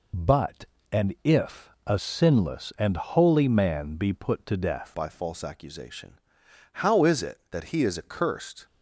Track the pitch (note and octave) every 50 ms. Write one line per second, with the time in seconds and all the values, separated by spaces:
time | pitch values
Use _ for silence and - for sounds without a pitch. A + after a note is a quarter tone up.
0 | _ _ - F2+ E2+ E2 C3+ C#3+ G#2 - - _ - _ _ _ _ _ - G#2+
1 | G#2 G2 - _ _ D3 D#3+ C3 - - - - - _ _ _ _ - G#2 G2
2 | - - - - E3+ E3 D3 A#2 F2+ C#2+ B1+ - - - - - G#2+ G2+ F#2 F2
3 | - - - E3 F3 F3 D#3+ D3+ C#3+ C3 A#2 G#2+ G2 F2+ D#2 D2 D2 D2+ D#2 E2
4 | G#2 G2+ F#2+ _ - - A2+ - _ - A2 F#2 F2+ F2 C#2+ B1 - - _ E2+
5 | D#2+ D#2 - _ F2+ E2 E2 - - D2 C#2+ _ - C#2+ D2+ D#2+ B1 A#1+ - -
6 | - G1+ - _ _ _ _ _ _ _ - _ _ _ _ - - G3 A3+ G3
7 | D3+ E3 E3 C#3 E2 C2 - _ _ _ - E2+ - - - E3 C3+ G2+ E2 E2
8 | - _ - - F3 D3+ - - - - - - - _ _ _